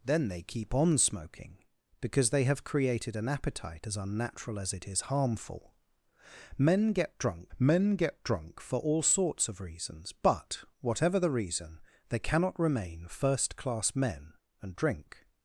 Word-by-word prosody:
Then 150 0 +2
they 90 -3 -7
keep 110 +5 -8
on 155 +4 +5
smoking - - +1 0.4
because 135 -5 +3
they 140 -2 +4
have 140 +1 +1
created 125 -5 -1
an 110 +4 -3
appetite 100 - -5
as 105 -2 -4
unnatural 105 +2 -5
as 95 -1 -2
it 95 -1 -10
is 95 -2 +1
harmful. 130 -6 -3 0.8
Men 190 +10 +5
get 175 -5 -2
drunk 90 0 -4
men 180 +10 +5
get 165 -5 -2
drunk 85 -8 -4
for 125 - -3
all 155 +2 +1
sorts 180 0 +4
of 105 -4 -10
reasons; 85 -1 -9
but, - - 0 0.2
whatever 165 - +2
the 180 -2 +3
reason, 85 - -3 0.3
they 120 - -1
cannot 175 +7 +1
remain 95 - -1
first 135 +6 0
class 115 -7 -1
men 80 - -3 0.3
and 95 -3 -11
drink. 75 - -3
120 Hz, 155 wpm, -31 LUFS, 95-150 Hz, 0.8 s, on